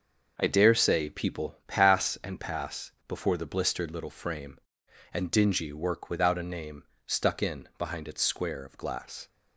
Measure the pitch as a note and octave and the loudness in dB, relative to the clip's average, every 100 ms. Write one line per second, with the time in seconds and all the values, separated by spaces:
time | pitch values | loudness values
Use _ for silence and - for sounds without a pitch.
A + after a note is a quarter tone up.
0 | _ _ _ - F2 G2 G#2+ A#2 - E2+ | _ _ _ -4 2 6 6 6 4 2
1 | D2+ - F#2+ - D2+ - - - G2 F#2+ | 0 -4 -4 -2 -8 -8 -6 4 6 6
2 | - - G2+ F#2 - D#2+ D2 - - _ | 2 -4 -8 -8 -6 -6 -6 -10 -14 _
3 | - F2+ G2+ F2 D#2+ F#2+ F#2 - E2 E2 | -10 -2 0 0 -2 0 0 0 -4 -4
4 | D#2 - F2 D#2 C#2+ - _ _ _ - | -8 -6 -6 -6 -8 -14 _ _ _ -20
5 | - F2 F2+ - G#2 F2+ D#2 D2+ F2 F2 | -8 -4 2 4 4 2 -4 -2 -2 -2
6 | - F2 F2+ F2+ F2 F2 D#2 D2 _ _ | -6 2 2 2 -4 -6 -8 -12 _ _
7 | - - G2+ - F#2+ D2 - _ E2+ E2+ | -4 0 0 0 -2 -4 -12 _ -6 -6
8 | D#2 - - - F2 D2 C2+ - D2+ B1 | -8 0 0 0 -4 -4 -10 -8 -6 -6
9 | - - - _ _ | -8 -14 -16 _ _